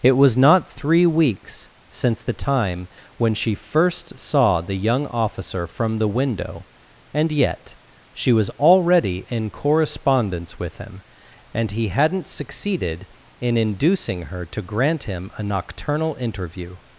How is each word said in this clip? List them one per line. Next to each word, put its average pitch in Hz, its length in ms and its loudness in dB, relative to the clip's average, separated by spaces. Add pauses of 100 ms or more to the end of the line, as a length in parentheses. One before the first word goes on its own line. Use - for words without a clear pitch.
It 127 140 6
was 135 180 6
not 147 360 4
three 165 340 2
weeks 156 640 0 (200)
since 117 320 0
the 117 140 -4
time 95 540 -2 (300)
when 113 160 2
she 107 200 -2
first - 640 -2
saw 104 440 2
the 98 140 -4
young 117 320 0
officer 95 600 -4
from 113 300 -2
the 110 100 2
window 104 580 -2 (480)
and 156 180 0
yet 110 440 -2 (380)
she - 180 0
was 110 200 4
already 170 760 2
in 110 200 -2
correspondence 135 1080 0
with 87 180 -6
him, 98 240 -12 (520)
and 113 180 -2
he 110 160 -2
hadn't 156 400 0
succeeded 98 760 -4 (340)
in 120 160 0
inducing 110 680 0
her 87 220 -8
to - 160 -6
grant 120 420 -2
him 92 340 -6
a 107 60 -6
nocturnal 147 760 -4
interview! 92 560 -6 (240)